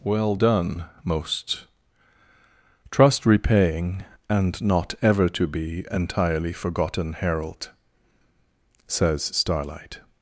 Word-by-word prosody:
'Well 105 0 0
done, 100 -5 +1 0.2
most 80 -3 -3 1.3
trust 135 0 +6
repaying 95 -4 +3 0.2
and 95 -2 0
not 90 -5 0
ever 100 -5 +5
to 90 - -1
be 80 +3 -6
entirely 85 -3 -1
forgotten 85 -1 -3
herald,' 80 -2 -4 1.2
says 80 -4 +1
Starlight. - - -2
90 Hz, 90 wpm, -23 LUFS, 80-105 Hz, 1.3 s, trust